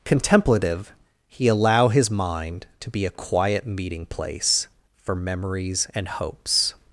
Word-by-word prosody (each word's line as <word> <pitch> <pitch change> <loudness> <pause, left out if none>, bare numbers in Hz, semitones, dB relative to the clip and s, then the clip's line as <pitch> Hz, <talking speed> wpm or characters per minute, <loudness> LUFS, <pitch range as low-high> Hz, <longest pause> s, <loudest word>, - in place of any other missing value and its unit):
Contemplative, 125 - +2 0.4
he 125 - -2
allow 110 +2 +5
his 120 0 +4
mind 85 -4 -5
to 120 - -10
be 105 -4 -3
a 90 - -3
quiet 100 +6 -1
meeting 90 -5 -7
place - - 0 0.3
for 95 - -4
memories 95 0 -3
and - - -5
hopes. - - 0
95 Hz, 130 wpm, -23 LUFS, 90-110 Hz, 0.4 s, allow